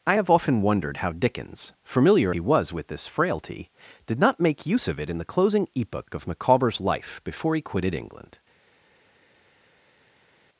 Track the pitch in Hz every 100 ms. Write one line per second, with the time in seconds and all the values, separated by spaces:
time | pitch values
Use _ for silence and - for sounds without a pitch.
0 | - 208 185 170 - 117 101 101 76 71
1 | 90 85 117 - 57 - - _ - 127
2 | 151 202 95 85 90 151 85 82 - 76
3 | - - 175 87 - - - _ - -
4 | - 113 220 - 170 147 151 170 - 73
5 | 76 82 82 - 107 104 - 127 113 -
6 | - 80 - 82 - 127 123 - 95 80
7 | - - - - 160 160 - 98 92 80
8 | 55 50 - - _ _ _ _ _ _
9 | _ _ _ _ _ _ _ _ _ _
10 | _ _ _ _ _